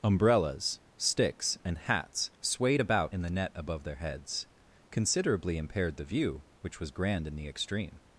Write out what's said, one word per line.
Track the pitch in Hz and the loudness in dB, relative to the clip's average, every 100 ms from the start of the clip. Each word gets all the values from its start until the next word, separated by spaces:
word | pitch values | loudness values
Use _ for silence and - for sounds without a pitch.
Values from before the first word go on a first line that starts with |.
Umbrellas, | 107 95 107 117 78 69 - - - - | 6 6 8 6 4 -2 -4 -6 -14 -4
sticks, | - - 101 - - - | -2 2 0 0 -4 -2
and | 90 78 | -4 -4
hats | - 101 - - - - | 0 0 0 -6 -6 -4
swayed | - - 127 143 | -4 0 2 2
about | 110 107 78 | 4 2 2
in | 95 | -2
the | 85 | -2
net | 92 92 | 0 -2
above | - 78 80 | -4 -6 -6
their | 76 | -6
heads, | 73 82 69 71 - - _ - - _ | -6 -6 -6 -8 -8 -8 _ -20 -20 _
considerably | - 107 180 190 101 90 82 | -2 2 2 2 2 0 -2
impaired | 78 104 87 | -2 -2 -2
the | 76 | -2
view, | 73 117 123 69 - - | -4 -2 -2 -4 -14 -12
which | 90 - | -12 -8
was | 80 | -8
grand | - 95 95 76 | -2 0 0 -2
in | 76 | -6
the | 73 | -8
extreme. | - - 101 87 - - | -6 -4 -4 -4 -10 -20